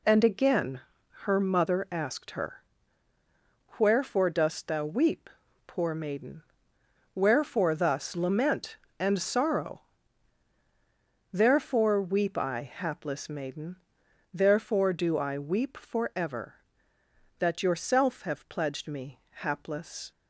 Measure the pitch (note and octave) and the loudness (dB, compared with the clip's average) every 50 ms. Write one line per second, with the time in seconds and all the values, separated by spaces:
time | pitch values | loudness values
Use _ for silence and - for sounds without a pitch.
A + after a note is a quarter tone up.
0 | _ G#3+ G#3+ G#3+ G#3+ A#3 F#3 - C4 C4+ C4+ F#3 A#2+ C3 C3+ B2+ - _ _ _ | _ 6 6 6 6 4 4 2 2 2 4 2 0 -2 -6 -10 -12 _ _ _
1 | _ _ _ - - - G3 G3 G3 F#3+ F#3 F3+ E3 E3+ F3+ F#3 F#3+ _ F#3 E3 | _ _ _ -10 -2 0 2 2 2 2 2 2 2 2 0 -2 -2 _ -4 -4
2 | D3+ C3 - - - - - D#3 E2+ - - - _ _ _ _ _ _ _ _ | -4 -6 -6 -10 -14 -10 -6 -6 -6 -6 -8 -18 _ _ _ _ _ _ _ _
3 | _ _ _ _ _ _ _ _ _ _ _ _ _ _ - - A3 G3+ A3+ B3+ | _ _ _ _ _ _ _ _ _ _ _ _ _ _ -2 2 4 4 4 4
4 | C4+ - - G3 F#3 F3 D#3 E3+ D#3 D#3+ - - - - D#3+ D3+ D3+ D3+ E3 A#3 | 0 0 0 0 0 2 2 2 0 0 0 -6 -6 -4 -4 -4 -4 -4 0 2
5 | D#4+ D#4 - - _ - - _ _ _ _ _ _ - - - E3+ E3 D#3 D#3+ | 2 2 0 -2 _ -20 -20 _ _ _ _ _ _ -10 -4 -4 -2 -2 -2 -4
6 | D#3 D3 C#3+ C#3+ B2 C3+ C#3 D#3+ _ _ _ _ _ _ _ _ _ _ _ _ | -4 -6 -6 -6 -8 -12 -14 -16 _ _ _ _ _ _ _ _ _ _ _ _
7 | _ _ _ F#3+ F#3+ G#3 A3+ D4 D4 - - A#3 F#3+ E3 D#3+ D#3 F3 D#3+ C3+ C#3+ | _ _ _ 0 4 4 4 4 2 0 0 2 2 2 2 2 2 2 2 0
8 | - - - F3 F3 F3+ G3 G#3 C4 D4+ - - - - - _ _ _ _ _ | -4 -8 -4 -2 0 0 0 2 2 0 -2 -2 -6 -12 -16 _ _ _ _ _
9 | F#3 G3+ G3+ F#3 - - - B3 C#4 E4 C#4+ E3 D3+ - - - _ _ _ _ | 0 0 0 0 -2 -2 -2 0 0 0 0 -2 -4 -6 -12 -14 _ _ _ _
10 | _ _ _ _ _ _ _ _ _ _ _ _ _ _ _ _ _ _ _ _ | _ _ _ _ _ _ _ _ _ _ _ _ _ _ _ _ _ _ _ _
11 | _ _ _ _ _ _ - F3+ G#3+ A#3+ C#4 D4 - - - A3+ A3 G#3+ G#3 G3+ | _ _ _ _ _ _ 0 2 4 4 4 2 0 0 0 2 2 2 2 0
12 | G3 F3 F#3+ G3+ G#3 F#3+ - - - C3+ B2+ A#2+ B2 A#2+ - - F#3 E3 D3 _ | 0 0 0 0 0 0 -2 -4 -4 -2 -4 -6 -6 -8 -10 -6 -6 -6 -6 _
13 | - D3 C#3 C#3+ - - D3+ D3 C3+ C3 C3+ D3+ D3+ E3+ F3+ _ _ _ _ _ | -6 -6 -6 -6 -8 -10 -8 -8 -8 -8 -10 -10 -12 -12 -12 _ _ _ _ _
14 | _ _ _ _ _ _ - E3+ G3 G3 G3+ G#3+ - - A3+ G3 G3 F#3+ F#3 - | _ _ _ _ _ _ 0 4 6 6 6 4 2 0 0 2 2 2 0 0
15 | F3+ E3+ D#3+ D3 C#3+ C#3 C#3 C#3+ C#3+ D3 F3 A3 C4 - - - - _ - A3+ | 0 0 0 0 -2 -2 -4 -6 -4 -2 -2 -2 -2 -4 -8 -20 -18 _ -4 -4
16 | A#3 - _ F3+ F3 D3+ C3+ A#2 G2+ - - _ _ _ _ _ _ _ _ _ | -4 -4 _ -4 -4 -4 -4 -8 -8 -10 -16 _ _ _ _ _ _ _ _ _
17 | _ _ _ _ _ _ _ _ F3+ E3+ E3+ - - F#3 E3+ E3 - - B3+ B3+ | _ _ _ _ _ _ _ _ -2 -2 0 0 0 0 0 0 0 2 4 4
18 | C#4 C4 - - - F3+ D3 - - _ - - D#3+ D3 C#3+ - - D#3+ D3 C#3 | 4 2 0 -4 -6 -6 -6 -6 -8 _ -6 -2 -2 -2 -4 -6 -10 -8 -8 -8
19 | B2+ C#3 B2+ _ _ _ _ - - D3+ D3 - _ - D3+ D3 C#3 - - - | -8 -12 -14 _ _ _ _ -8 -4 -4 -4 -4 _ -8 -8 -8 -8 -12 -14 -14
20 | - - _ _ _ | -14 -16 _ _ _